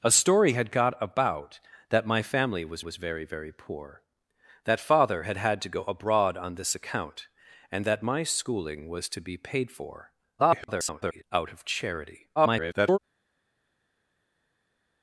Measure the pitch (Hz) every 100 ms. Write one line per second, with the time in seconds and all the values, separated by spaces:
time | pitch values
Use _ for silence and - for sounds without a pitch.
0 | 117 - - 196 190 120 113 127 123 -
1 | 104 - 127 78 71 - _ - _ 113
2 | 110 113 107 135 131 95 80 82 85 80
3 | 87 82 80 80 78 - - 76 71 71
4 | _ _ _ _ _ _ - 113 - 156
5 | 127 87 85 95 110 104 95 85 92 92
6 | 107 107 98 90 90 90 92 - - 117
7 | 78 - - _ - - _ 95 104 107
8 | 113 143 160 - - 110 78 76 78 87
9 | - - 87 87 - 139 123 - 73 -
10 | - _ _ _ 151 165 - 92 - 78
11 | 92 - - 90 80 - - - 107 85
12 | 73 - _ - 156 113 82 - 104 196
13 | _ _ _ _ _ _ _ _ _ _
14 | _ _ _ _ _ _ _ _ _ _